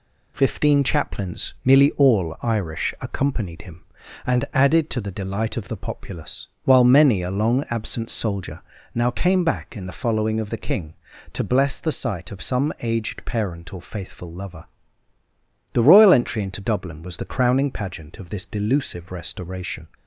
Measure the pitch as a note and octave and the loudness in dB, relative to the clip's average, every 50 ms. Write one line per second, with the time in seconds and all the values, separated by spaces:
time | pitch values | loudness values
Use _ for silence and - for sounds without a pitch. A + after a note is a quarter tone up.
0 | _ _ _ _ _ _ _ - C3+ B2+ - - - D3+ D3 C#3+ C3+ - - D3 | _ _ _ _ _ _ _ 0 0 0 2 0 2 4 4 4 4 2 2 0
1 | - - - - G2 F#2 - - - - - - _ B2 C3+ C3+ C#3 C#3 - - | 0 0 -4 -4 -4 -4 -4 -6 -6 -8 -8 -4 _ 4 6 6 6 4 4 4
2 | C#3 C3+ A#2 G2 F2+ D#2+ D#2 - - A#2+ A2+ G#2+ F2+ D#2+ D#2 - - - - - | 4 4 4 2 0 -4 -6 -4 -2 -2 0 0 -2 -4 -6 -6 -6 -8 -6 -8
3 | - - - - C3+ C#3+ C3+ - G2+ F2 E2 - - - - - - _ _ _ | -8 -8 -2 -2 -2 0 0 0 -2 -2 -6 -10 -10 -12 -12 -14 -18 _ _ _
4 | - - - - - - B2 B2 A#2+ - - C3 C#3 C#3 D3+ E3 D#3 - - B2+ | -20 -20 -20 -8 -2 0 0 0 0 0 0 2 2 4 2 2 0 0 -4 -4
5 | G2 G2 F#2 - F#2+ F#2+ G2 G2+ A2+ A2 - - G#2+ - A2+ - - - - - | -4 -4 -6 -6 -6 -4 -2 -2 -2 -2 -2 -6 -4 -6 -8 -4 -4 -6 -6 -6
6 | - - F#2+ E2 D#2+ - - - - _ _ _ _ C#3 C3 B2+ B2 B2 B2+ C#3+ | -8 -8 -8 -8 -6 -6 -6 -6 -8 _ _ _ _ 4 4 6 6 6 6 6
7 | D#3 C#3+ G#2+ F#2 F2 F2+ G2 G2+ G#2+ A2+ A#2+ C3+ C#3+ - A#2+ A2+ A2 - - A#2 | 6 4 2 0 -2 -2 -2 0 0 2 0 0 -2 -2 -6 -2 0 0 0 0
8 | A2+ - - - - A2 G2+ G2 F#2 - D#2+ - - _ - - _ _ _ A#2 | 0 0 0 2 2 0 -2 -4 -6 -8 -12 -12 -16 _ -20 -20 _ _ _ 0
9 | A#2+ B2 - - - F3+ F#3+ F#3 E3+ D#3+ G#2+ D#2+ - _ - G#2 F#2 F2+ - - | 0 0 2 2 2 4 4 2 0 0 -2 -2 -6 _ -10 -8 -8 -8 -8 -4
10 | - A#2+ A2 A2 G#2+ A2 A2 A2 A2 G2+ A#2 - - - D3 G#2 D#2+ D2+ - _ | -2 -2 0 0 0 0 0 -2 -2 -4 -6 -2 0 0 0 0 -2 -8 -14 _
11 | _ _ - - - - - - A#2 F2+ B2 C3 C#3 C#3 - - - D#3+ - - | _ _ -20 -20 -20 -6 -4 -4 -2 2 2 2 4 4 4 2 4 4 2 4
12 | - B2 G2 E2+ - - G2 - - - C3 B2 C#3+ D#3 E3 - B2 A#2 A2+ A2+ | 2 2 -2 -4 -6 -10 -4 0 0 2 2 2 0 -2 -4 -4 -4 -2 -2 -2
13 | G#2+ - - - - - - A#2 G#2+ F#2 E2+ E2+ E2 - - F2+ - - - G#2 | -2 -4 -8 -4 -4 -2 0 0 -2 -2 -4 -8 -10 -10 -8 -8 -8 -6 -6 -6
14 | F#2 - - - F#2+ E2+ E2+ F2+ G2 F#2+ - D#2+ - _ _ _ _ _ _ _ | -6 -6 -10 -10 -10 -8 -8 -8 -8 -8 -10 -12 -16 _ _ _ _ _ _ _
15 | _ _ _ _ _ _ _ _ _ _ _ _ _ - _ B2 A2+ C3 F3+ G#3 | _ _ _ _ _ _ _ _ _ _ _ _ _ -4 _ 2 6 8 8 8
16 | A3 G3+ D#3 B2 - - - A2 G2 F#2+ - - G2 - A2 F#2+ - E2+ D#2 D#2 | 8 6 6 4 2 -2 -4 -4 -4 -4 -6 -4 -2 -2 -2 -2 -4 -8 -10 -8
17 | E2+ F2+ - - - - - - B2+ B2 B2+ C3+ C#3 C#3 - - G#2 F#2 - - | -6 -6 -4 -4 -6 -6 -2 0 0 2 2 0 0 -2 -2 -4 -6 -6 -8 -10
18 | D#2 D2 - - F#2 F2 - F#2 - _ - G#2 G#2 G#2+ C3 D3 - - - F2 | -12 -12 -12 -12 -8 -6 -2 -2 -2 _ -2 -2 0 2 2 2 2 2 0 0
19 | E2 - F#2 F2 - - - - F2 E2 F#2 F#2 F2+ - - - D#2 - _ _ | -6 -8 -8 -2 -2 -2 -2 -2 -6 -6 -6 -6 -6 -6 -8 -8 -10 -18 _ _
20 | _ | _